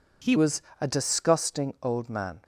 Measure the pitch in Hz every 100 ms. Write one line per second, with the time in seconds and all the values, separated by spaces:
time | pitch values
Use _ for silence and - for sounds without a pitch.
0 | _ _ - 254 156 - - - 143 139
1 | - - 160 160 - - 139 - 127 120
2 | 120 110 92 82